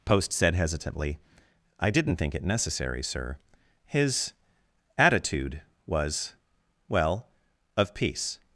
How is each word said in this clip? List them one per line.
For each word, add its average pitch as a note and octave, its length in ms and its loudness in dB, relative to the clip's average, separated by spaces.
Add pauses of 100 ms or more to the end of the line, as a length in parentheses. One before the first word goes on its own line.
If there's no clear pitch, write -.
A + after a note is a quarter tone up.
Post G2+ 280 4
said F2 220 4
hesitantly, D#2 640 -2 (600)
"I G2 120 2
didn't G#2+ 260 0
think D2+ 180 -2
it - 80 -4
necessary, C2 600 -2
sir. B1+ 340 -6 (480)
His C#3+ 480 -2 (640)
attitude D2 640 2 (240)
was D2+ 500 -2 (520)
well, F2+ 400 0 (500)
of G#2 160 2
peace. - 460 -4 (160)